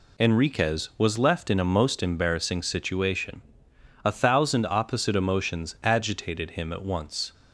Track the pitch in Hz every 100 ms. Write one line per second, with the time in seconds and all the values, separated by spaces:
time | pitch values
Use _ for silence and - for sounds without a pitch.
0 | - - 117 110 147 - 80 78 - -
1 | 110 107 139 175 - 95 90 95 135 -
2 | 90 85 87 82 - 90 - 92 - 95
3 | 95 92 - - - - _ _ - -
4 | 107 - 127 131 151 127 110 101 113 120
5 | - 101 95 95 - 85 82 - 110 117
6 | 104 98 - 82 80 - 82 85 95 90
7 | 76 - - - -